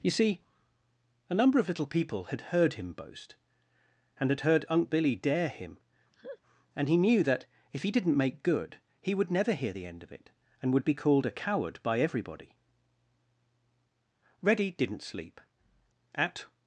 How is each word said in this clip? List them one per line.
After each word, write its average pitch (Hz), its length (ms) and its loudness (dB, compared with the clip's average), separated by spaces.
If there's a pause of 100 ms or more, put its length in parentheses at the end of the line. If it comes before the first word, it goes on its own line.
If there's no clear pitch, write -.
You 185 100 2
see, 214 300 2 (880)
a 175 60 0
number 262 240 6
of 175 80 0
little 165 180 -2
people 143 400 -2
had - 160 -6
heard 170 320 2
him 90 200 -8
boast - 420 -16 (840)
and 135 100 0
had 139 120 0
heard 151 280 4
Unc' 165 200 2
Billy 156 260 2
dare 147 340 0
him, 87 280 -12 (1000)
and 143 120 -2
he 165 80 4
knew 202 260 4
that 139 220 0 (280)
if 135 100 -6
he 202 80 -2
didn't 175 260 2
make 135 260 0
good, 113 360 -2 (220)
he 196 140 -2
would 185 160 -2
never 202 220 2
hear 123 200 -2
the 92 160 -8
end 87 160 -14
of 82 100 -18
it - 180 -20 (300)
and 127 120 0
would 131 120 4
be 147 100 2
called 143 320 4
a 110 40 -2
coward 147 520 -4
by 113 160 0
everybody. 123 580 -4 (1800)
Reddy 196 300 0
didn't 107 320 -4
sleep - 380 -12 (720)
at - 320 -4 (200)